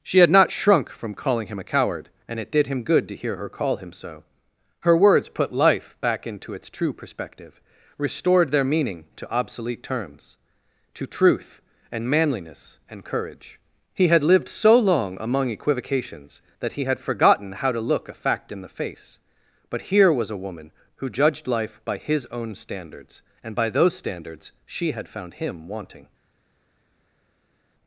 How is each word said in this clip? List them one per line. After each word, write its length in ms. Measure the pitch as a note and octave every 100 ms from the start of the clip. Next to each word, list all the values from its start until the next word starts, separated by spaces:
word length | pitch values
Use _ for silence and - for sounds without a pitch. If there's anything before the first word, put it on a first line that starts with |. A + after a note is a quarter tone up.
She 160 | - F#3
had 120 | E3
not 200 | G3 F#3
shrunk 380 | - - F3 A#2
from 240 | - A2
calling 340 | G#2 C#3 A#2+ G#2+
him 120 | G2+
a 40 |
coward 460 | F#2 C#3+ A#2 E2+ - _ -
and 120 | A#2
it 120 | A2
did 160 | D3+ C#3
him 160 | C3+
good 240 | A#2 D#3+ G2
to 60 |
hear 200 | G2+ A#2+
her 140 | F#2 G2+
call 280 | - C3 B2+
him 140 | F2+
so! 320 | - F2 D#2 _ _ _ _ _ _
Her 140 | E3+
words 320 | E3+ G3+ E3 -
put 260 | - C#3+
life 440 | B2+ D#3 G#2 - _
back 260 | B2 A2+
into 280 | A#2+ G2+ -
its 160 | G2 -
true 240 | - E3
perspective, 680 | - - - F#2 - E2+ _ _ _ _ -
restored 540 | C#3+ - F3+ F#3 D3+
their 120 | C#3+
meaning 400 | C3+ D#3+ B2 F2 E2 -
to 120 | -
obsolete 540 | A#2 A2+ - A#2 A#2+
terms: 540 | - B2+ E2 C#2+ - _ _ _ _ _ _
to 100 | -
truth 560 | C3+ - F#3 A2+ - - _ _ _
and 180 | A#2 A#2
manliness 680 | D3+ D#3 A2+ E2 D2 - - _
and 160 | G#2
courage. 540 | - B2+ F2 D2+ - - _ _ _
He 140 | - F3
had 160 | E3
lived 260 | D3 F#3 -
so 300 | - G#3+ A#3+
long 380 | G#3 D3+ G2 F#2
among 320 | A2+ C3+ C3
equivocations 920 | G#2 - C3+ - C3+ - D#2+ C#2+ - _ _
that 120 | A#2
he 120 | -
had 140 | C3 C3
forgotten 520 | - G#2 F3 F#3+ G2
how 200 | F#2+ C3+
to 100 | A#2
look 280 | A2+ D3 -
a 40 |
fact 360 | - C#3 A2+ -
in 100 | G2+
the 80 | F#2
face; 500 | - C3+ - - - _ _ _ _ _
but 200 | A#2 -
here 180 | G3+ F#3+
was 200 | C3+ G#2
a 100 | G2+
woman 300 | F#2+ E2+ D#2 _ _
who 160 | _ C3+
judged 360 | G#2+ D3+ C#3 -
life 320 | A#2 A2 -
by 120 | - G2+
his 280 | - D3+ B2
own 280 | A#2+ A2+
standards 680 | G2 - G2 E2 D2+ C2+ - _ _
and 120 | A2+
by 140 | A2 A2+
those 260 | B2 F3
standards 560 | - A2+ F2+ E2 D#2+ - _
she 280 | _ - E3+
had 140 | A2+ F#2+
found 280 | G#2+ F2
him 320 | - D#3 E2+ E2
wanting! 400 | G#2+ F#2+ D2+ C2+ _ _ _ _ _ _ _ _ _ _ _ _ _ _ _ _ _